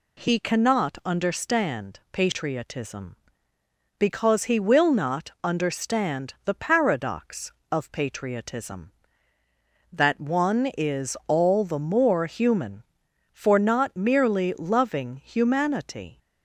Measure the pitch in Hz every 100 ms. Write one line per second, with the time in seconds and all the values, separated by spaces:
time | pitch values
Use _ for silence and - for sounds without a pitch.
0 | _ - - 277 - 226 240 262 147 -
1 | 185 175 180 - - 233 185 117 98 -
2 | _ - 185 - 151 127 117 135 110 104
3 | 90 - _ _ _ _ _ _ _ _
4 | 202 - 226 220 - 233 196 269 339 247
5 | 135 131 - _ 175 175 180 - - 226
6 | 190 135 135 - - 196 - 330 277 135
7 | 127 80 _ - - _ _ 160 - -
8 | 143 - 131 120 - 120 - 95 85 _
9 | _ _ _ _ _ _ _ _ _ 165
10 | 147 - 147 175 180 226 269 - 151 139
11 | 135 - - 156 175 202 190 151 151 214
12 | 262 175 165 - 240 214 110 98 _ _
13 | _ _ _ _ 214 202 208 233 269 185
14 | 208 269 247 196 185 - 165 226 262 147
15 | 123 135 - 226 240 269 294 254 - -
16 | 87 - _ _